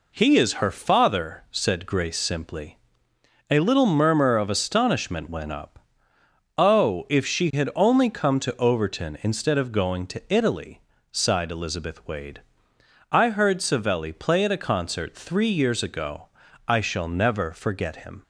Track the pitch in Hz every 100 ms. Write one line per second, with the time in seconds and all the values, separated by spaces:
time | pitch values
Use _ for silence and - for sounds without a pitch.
0 | _ - 254 285 113 - 104 - - 208
1 | 240 98 80 - _ - - 90 92 95
2 | 82 - - 85 80 80 76 _ _ _
3 | _ _ _ _ _ 147 180 269 247 147
4 | 156 160 131 113 104 101 - 214 247 170
5 | - 85 76 82 76 73 73 - _ _
6 | _ _ _ _ _ - 185 214 139 87
7 | - 143 - - 175 139 139 - 208 254
8 | 247 - 147 135 131 - 123 120 98 -
9 | 82 76 104 110 - 143 127 107 92 90
10 | 90 - - 208 226 90 - - _ _
11 | _ - - 92 85 85 82 85 82 -
12 | - 76 71 69 _ _ _ _ _ _
13 | _ 156 233 208 208 180 - 131 104 87
14 | 80 - - 175 202 190 - 98 87 -
15 | 80 - - 185 226 180 127 113 92 82
16 | 76 73 - _ - - - 117 101 98
17 | 85 85 117 104 82 - 113 95 85 -
18 | 87 90